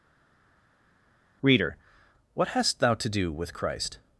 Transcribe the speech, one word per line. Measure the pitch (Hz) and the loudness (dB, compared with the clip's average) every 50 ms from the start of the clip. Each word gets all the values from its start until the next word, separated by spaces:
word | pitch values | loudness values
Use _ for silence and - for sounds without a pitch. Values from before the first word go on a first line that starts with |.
| _ _ _ _ _ _ _ _ _ _ _ _ _ _ _ _ _ _ _ _ _ _ _ _ _ _ _ _ | _ _ _ _ _ _ _ _ _ _ _ _ _ _ _ _ _ _ _ _ _ _ _ _ _ _ _ _
Reader, | - 135 131 107 90 71 - - _ _ _ - - _ _ _ _ _ _ | 4 6 6 6 4 -2 -4 -10 _ _ _ -20 -20 _ _ _ _ _ _
what | 151 180 180 | -4 -4 -2
hast | - 254 233 - - _ | 0 -2 -2 -2 0 _
thou | 135 120 | 2 2
to | 113 110 - 113 | 2 0 -2 -4
do | 104 104 92 85 | -2 -2 -2 -2
with | 78 78 85 82 - | -4 -6 -8 -8 -6
Christ? | - - 80 67 55 - - - - _ _ _ | -6 -6 -6 -6 -6 -8 -10 -12 -16 _ _ _